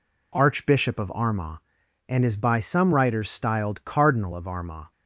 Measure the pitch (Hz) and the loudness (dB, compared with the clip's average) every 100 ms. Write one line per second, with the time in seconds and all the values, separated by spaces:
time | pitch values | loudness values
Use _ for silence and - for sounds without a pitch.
0 | _ _ _ - 139 - - 139 - 113 | _ _ _ 2 2 4 2 2 2 -4
1 | 95 90 113 104 80 80 _ _ _ _ | -6 -2 -2 -2 -6 -12 _ _ _ _
2 | - 127 123 104 120 117 - 175 185 143 | -4 0 0 0 0 0 0 0 2 4
3 | 131 110 104 - 120 110 104 101 - 151 | 2 0 -4 -4 -2 -2 -2 -6 -4 2
4 | 151 123 92 87 92 90 87 78 78 _ | 4 2 -4 -6 -6 -6 -8 -10 -16 _